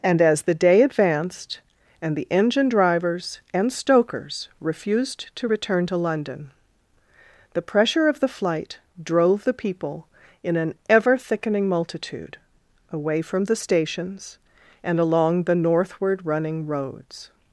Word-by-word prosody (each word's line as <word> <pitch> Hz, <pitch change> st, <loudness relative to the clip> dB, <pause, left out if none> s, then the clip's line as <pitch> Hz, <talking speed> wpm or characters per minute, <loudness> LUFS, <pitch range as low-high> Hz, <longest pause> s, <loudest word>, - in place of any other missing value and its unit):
And 175 Hz, -2 st, +3 dB
as 155 Hz, -2 st, +5 dB
the 175 Hz, -, +1 dB
day 180 Hz, +6 st, +7 dB
advanced 180 Hz, -, 0 dB, 0.4 s
and 160 Hz, -2 st, -3 dB
the 150 Hz, -, -6 dB
engine 240 Hz, +9 st, +3 dB
drivers 175 Hz, -4 st, +1 dB
and 195 Hz, +7 st, +1 dB
stokers 245 Hz, -, +1 dB
refused 210 Hz, -, -3 dB
to 245 Hz, -, -4 dB
return 205 Hz, -5 st, 0 dB
to 180 Hz, 0 st, -3 dB
London, 150 Hz, -4 st, -5 dB, 1.0 s
the 170 Hz, -, -2 dB
pressure 225 Hz, -, +3 dB
of 295 Hz, -1 st, +1 dB
the 270 Hz, -, +2 dB
flight 175 Hz, -9 st, -5 dB, 0.2 s
drove 170 Hz, +6 st, +2 dB
the 255 Hz, -, +1 dB
people 185 Hz, -7 st, -7 dB, 0.3 s
in 170 Hz, -1 st, -2 dB
an 160 Hz, -1 st, -2 dB, 0.2 s
ever 225 Hz, +4 st, +6 dB
thickening 215 Hz, -4 st, -2 dB
multitude 170 Hz, -2 st, -5 dB, 0.5 s
away 155 Hz, 0 st, -2 dB
from 185 Hz, +4 st, -3 dB
the 225 Hz, +2 st, +1 dB
stations 180 Hz, -1 st, -3 dB, 0.4 s
and 170 Hz, -1 st, -1 dB
along 165 Hz, +1 st, +2 dB
the 175 Hz, 0 st, +2 dB
northward 180 Hz, +2 st, 0 dB
running 155 Hz, 0 st, -3 dB
roads. 140 Hz, -3 st, -8 dB
175 Hz, 135 wpm, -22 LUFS, 165-210 Hz, 1.0 s, day